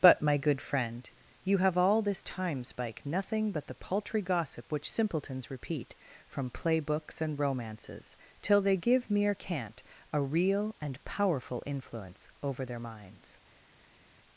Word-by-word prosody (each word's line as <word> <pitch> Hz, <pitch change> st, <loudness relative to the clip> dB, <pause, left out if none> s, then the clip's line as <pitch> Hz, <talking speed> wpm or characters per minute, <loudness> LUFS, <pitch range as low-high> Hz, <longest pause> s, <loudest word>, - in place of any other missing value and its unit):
But, 180 Hz, -, +10 dB
my 150 Hz, -1 st, +4 dB
good 145 Hz, 0 st, +2 dB
friend, 120 Hz, -2 st, -2 dB, 0.3 s
you 195 Hz, +1 st, +4 dB
have 185 Hz, -1 st, +4 dB
all 195 Hz, +5 st, +6 dB
this 205 Hz, -3 st, +2 dB
time 175 Hz, -9 st, -2 dB
spike 120 Hz, -2 st, -3 dB
nothing 205 Hz, +7 st, 0 dB
but 155 Hz, -6 st, -4 dB
the -, -, -7 dB
paltry 210 Hz, +3 st, -1 dB
gossip 170 Hz, -, 0 dB
which 150 Hz, -1 st, +1 dB
simpletons 145 Hz, -, 0 dB
repeat 135 Hz, +1 st, -5 dB, 0.3 s
from 130 Hz, -3 st, -4 dB
play 160 Hz, +4 st, +2 dB
books 150 Hz, +1 st, -2 dB
and 155 Hz, -2 st, -1 dB
romances, 125 Hz, -6 st, -2 dB, 0.2 s
till 205 Hz, -1 st, +7 dB
they 195 Hz, -1 st, +4 dB
give 245 Hz, +4 st, +3 dB
mere 205 Hz, 0 st, +4 dB
cant 130 Hz, -, -5 dB, 0.3 s
a 150 Hz, -, +3 dB
real 195 Hz, +9 st, +2 dB
and 145 Hz, -2 st, -5 dB
powerful 150 Hz, -11 st, 0 dB
influence 115 Hz, -9 st, -6 dB
over 135 Hz, -2 st, -2 dB
their 120 Hz, -1 st, -6 dB
minds. 110 Hz, -5 st, -7 dB
150 Hz, 150 wpm, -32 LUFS, 130-190 Hz, 0.3 s, But